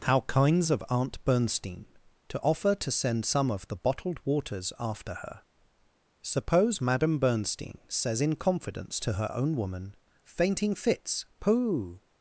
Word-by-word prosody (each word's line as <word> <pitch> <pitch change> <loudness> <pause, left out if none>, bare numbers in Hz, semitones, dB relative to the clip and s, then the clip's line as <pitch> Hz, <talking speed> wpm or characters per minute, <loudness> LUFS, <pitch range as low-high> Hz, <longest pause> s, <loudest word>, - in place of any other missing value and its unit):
How 130 0 +4
kinds 155 +8 +4
of 150 - +1
Aunt 125 +1 -1
Bernstein 115 -8 0 0.4
to - - -5
offer 160 +7 +2
to 140 - -4
send 115 -4 +1
some 140 -2 +2
of 100 -2 -5
the 105 - -6
bottled 135 - -2
waters 120 -10 -2
after 110 -3 -6
her! - - -12 0.8
Suppose 200 - +2
Madame 145 +5 +2
Bernstein 120 -6 0
says 115 +2 0
in 155 +1 +2
confidence 185 -3 -2
to - - -2
her 110 +2 -2
own 140 +6 0
woman, 95 -1 -6 0.3
"Fainting 195 +3 0
fits! 230 - -1 0.2
pooh! 190 - +1
135 Hz, 145 wpm, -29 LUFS, 110-165 Hz, 0.8 s, How